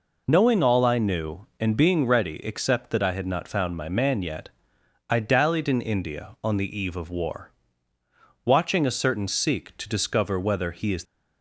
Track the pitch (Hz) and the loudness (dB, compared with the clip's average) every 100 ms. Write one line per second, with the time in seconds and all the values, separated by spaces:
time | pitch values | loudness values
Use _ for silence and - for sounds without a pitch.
0 | _ _ - 160 233 220 131 123 123 120 | _ _ 2 4 6 4 4 6 4 2
1 | 104 87 78 82 - _ 113 110 165 175 | 2 0 -2 -8 -16 _ 0 4 4 4
2 | 123 123 90 78 110 - - 120 - 107 | 2 2 0 -6 -8 -6 -2 -2 0 -2
3 | 98 92 92 90 - 104 90 82 78 98 | 0 -2 -4 -4 -4 -4 -2 -4 -4 -2
4 | 139 120 85 78 - _ _ _ _ _ | 0 -2 -4 -8 -12 _ _ _ _ _
5 | _ 117 107 127 151 165 147 127 113 101 | _ -2 2 2 2 0 0 -2 0 -2
6 | 87 73 - - 110 101 98 104 95 87 | -2 -8 -12 -6 -2 -2 -2 -4 -4 -6
7 | 82 87 82 - - _ _ _ _ _ | -6 -4 -4 -6 -14 _ _ _ _ _
8 | _ _ _ _ - 139 175 185 139 - | _ _ _ _ 2 2 4 0 0 0
9 | 135 104 101 - 165 107 - - - 107 | -2 0 -4 -2 -2 -4 -6 -16 -6 -4
10 | - 117 101 92 98 98 87 - 104 90 | 0 -2 0 -2 0 -2 -4 -4 -4 -4
11 | - _ _ _ | -6 _ _ _